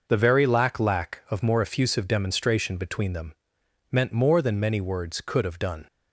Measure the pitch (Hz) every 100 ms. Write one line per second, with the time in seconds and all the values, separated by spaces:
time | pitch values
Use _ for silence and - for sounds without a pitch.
0 | _ 110 117 135 139 117 123 - 107 95
1 | 85 - _ 107 113 113 104 - 127 -
2 | 95 107 95 - 123 110 - 90 92 -
3 | 98 87 80 - _ _ _ _ _ 127
4 | 127 117 135 170 127 104 107 107 92 92
5 | 85 - - 131 92 85 98 80 - _
6 | _